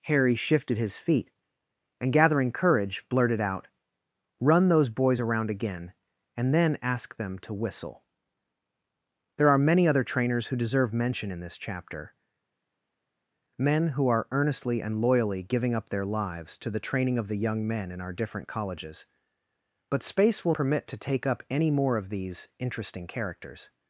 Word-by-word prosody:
Harry 135 -5 +4
shifted 125 -2 +1
his 110 -3 -2
feet - - 0 0.7
and 130 +1 -1
gathering 150 -5 +5
courage 115 - +1
blurted 120 -3 +2
out: 95 -3 -3 0.7
"Run 165 +8 +6
those 155 -6 +5
boys 130 +2 +2
around 115 -2 0
again 95 -4 -6 0.4
and 125 +4 +1
then 165 -3 +3
ask 125 0 -3
them 95 -4 -7
to 110 - -10
whistle." 105 -2 -6 1.3
There 150 0 +6
are 140 - +7
many 165 +5 +5
other 140 -4 +4
trainers 120 -2 -1
who 130 - -3
deserve 120 0 +1
mention 120 -4 -2
in 85 - -9
this 85 -1 -9
chapter, - - -10 1.4
men 150 +5 +2
who 140 -2 0
are 115 -2 +2
earnestly 135 -4 0
and 110 0 -4
loyally 115 -6 +2
giving 120 +4 0
up 110 -1 -4
their 100 -1 -3
lives 100 -6 -5
to 115 - -6
the 110 0 -3
training 130 -2 0
of 110 -4 -3
the 105 -1 -3
young 110 0 -2
men 110 -5 -4
in 90 - -10
our 90 +1 -8
different 105 +4 -6
colleges, 90 -7 -7 0.8
but 140 -3 -1
space 205 +3 +2
will 165 -2 +2
permit 150 -1 0
to - - -8
take 135 -1 -3
up 130 -2 -1
any 150 +3 +1
more 135 -4 +2
of 95 -2 -7
these 95 -3 -7
interesting 115 -7 -6
characters. - - -8
120 Hz, 165 wpm, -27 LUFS, 105-135 Hz, 1.4 s, are